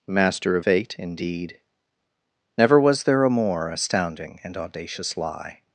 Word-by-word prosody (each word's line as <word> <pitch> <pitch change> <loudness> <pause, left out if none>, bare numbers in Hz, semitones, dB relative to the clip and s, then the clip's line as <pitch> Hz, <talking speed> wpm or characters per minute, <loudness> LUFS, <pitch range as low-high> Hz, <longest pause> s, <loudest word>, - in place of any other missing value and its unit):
Master 95 -1 +1
of 90 - -2
fate, 90 +4 0
indeed! 85 -1 -8 1.0
Never 130 +6 +7
was 140 -1 +3
there 135 -2 +3
a 130 - +4
more 95 -9 -1
astounding 85 0 -4
and - - -13
audacious - - -8
lie."' - - -9
95 Hz, 135 wpm, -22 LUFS, 85-125 Hz, 1.0 s, Never